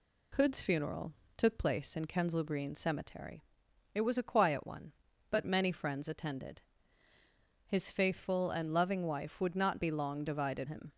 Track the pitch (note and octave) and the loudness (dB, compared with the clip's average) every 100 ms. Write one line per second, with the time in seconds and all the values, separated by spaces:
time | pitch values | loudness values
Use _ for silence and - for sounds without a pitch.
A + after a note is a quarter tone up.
0 | _ _ _ - C#4 C4+ - E3 D3 D#3+ | _ _ _ 4 4 4 0 0 0 -4
1 | E3 - - - A3+ - D#3 B2+ - E3 | -6 -10 -20 2 2 4 0 0 -2 -4
2 | D#3+ F3+ F3 E3 D#3 D3 C#3+ D3 E3 C#3+ | -2 0 2 0 0 -2 -2 -2 -2 -2
3 | - - - - _ _ _ _ _ G#3 | -6 -10 -12 -12 _ _ _ _ _ -2
4 | A3 B3 - A3+ F3 C#3+ - - D3+ _ | 2 0 2 4 4 2 -4 -12 -14 _
5 | _ _ _ G#3+ G3 F#3+ F#3+ E3+ D3+ C#3 | _ _ _ -2 2 2 2 0 -4 -2
6 | D3+ D#3 D#3 C3+ - - _ _ _ _ | -6 -4 -4 -4 -8 -14 _ _ _ _
7 | _ _ _ _ _ _ _ F#3+ - - | _ _ _ _ _ _ _ -2 0 2
8 | F#3+ F#3 - F#3 F3+ E3 D#3+ D#3+ F3+ F#3+ | 2 2 -2 0 0 0 0 2 2 2
9 | E3+ C#3+ D#3 - F#3 F3+ F#3+ - E3+ D3+ | 0 -2 -6 -2 -2 2 2 2 0 0
10 | C#3+ C#3+ D3+ D3 C#3 C3+ C3+ D3+ D3+ | -2 -2 -2 0 -2 -2 -6 -8 -12